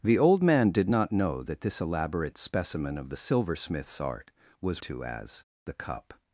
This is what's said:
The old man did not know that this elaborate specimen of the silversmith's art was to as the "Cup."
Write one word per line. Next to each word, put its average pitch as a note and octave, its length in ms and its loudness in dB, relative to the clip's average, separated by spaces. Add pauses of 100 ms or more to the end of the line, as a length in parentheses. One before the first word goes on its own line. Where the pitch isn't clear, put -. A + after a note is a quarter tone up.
The A2 140 6
old F3 240 6
man C#3+ 300 6
did F#2 180 2
not A2 220 2
know E2+ 320 0
that D2 180 -8
this - 180 -4
elaborate D#2+ 580 -2
specimen D2 600 -4
of C2+ 120 -10
the C#2 80 -8
silversmith's E2+ 840 -4
art B1+ 300 -6 (280)
was F2+ 240 -4
to B1+ 220 -8
as A1+ 400 -10 (200)
the D#2 80 -10
"Cup." - 420 -12 (200)